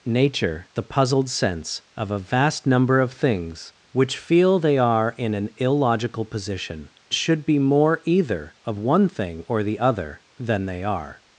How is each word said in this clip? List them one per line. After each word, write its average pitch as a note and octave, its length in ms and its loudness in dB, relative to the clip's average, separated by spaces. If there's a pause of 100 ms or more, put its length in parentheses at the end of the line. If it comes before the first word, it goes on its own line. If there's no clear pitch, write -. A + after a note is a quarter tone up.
Nature A#2 680 0
the A2+ 80 -4
puzzled C3+ 480 0
sense F2+ 500 -4 (160)
of G2+ 140 -6
a G2+ 80 -2
vast B2+ 480 0
number C3 340 4
of B2+ 100 0
things F2 640 -4 (180)
which C3 280 0
feel F3+ 400 4
they D3+ 180 2
are A#2 400 2
in A2+ 160 -2
an G#2 240 -2
illogical A#2+ 720 0
position F#2+ 640 -8 (240)
should D#3+ 320 -2
be D3 140 2
more C#3+ 480 4
either A#2+ 480 0 (100)
of G2+ 160 -6
one D#3 300 2
thing E2+ 400 -6
or A2 160 -2
the G#2 160 -4
other G2 400 -2 (180)
than G#2+ 280 -2
they F2+ 180 -6
are. E2+ 360 -6 (200)